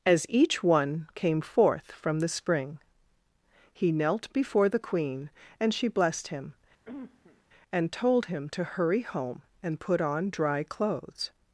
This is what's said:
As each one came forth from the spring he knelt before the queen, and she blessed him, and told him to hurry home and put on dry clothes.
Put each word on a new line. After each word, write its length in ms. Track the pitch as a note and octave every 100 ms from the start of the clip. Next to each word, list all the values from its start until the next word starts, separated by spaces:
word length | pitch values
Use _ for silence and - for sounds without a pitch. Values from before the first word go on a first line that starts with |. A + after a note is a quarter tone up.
As 220 | - E3+ -
each 360 | A#3 E4 -
one 440 | F3 D#3 C#3+ D#3+ D#3
came 280 | - F3 D#3
forth 500 | - - F#3+ D#3 -
from 280 | - E3 D#3
the 100 | E3
spring 500 | - - D#3+ C3+ D3+ _ _ _ _ _ _ _ _ _
he 180 | - F3+
knelt 400 | D#3 D3+ G#3+ -
before 340 | C4+ C4+ G#3 G3+
the 120 | A3+
queen, 500 | - F3+ D3 C3 D3 _ - _
and 160 | A3+
she 140 | G#3+ A#3
blessed 400 | G3+ E3+ - -
him, 260 | C#3+ C#3 - _ _ - C#4 B3 _ E3+ _ _ _ _
and 180 | F3+ E3
told 360 | - B3 B3 A#3
him 220 | E3+ D3
to 120 | -
hurry 380 | E3+ - E3 G#3+
home 420 | A#3+ D#3+ B2+ - _ _
and 180 | F3+ D#3
put 200 | - F3
on 300 | D#3 D3+ G3
dry 320 | F3+ D3+ C#3+
clothes. 680 | D#3 - G#3+ D#3 - - - _ _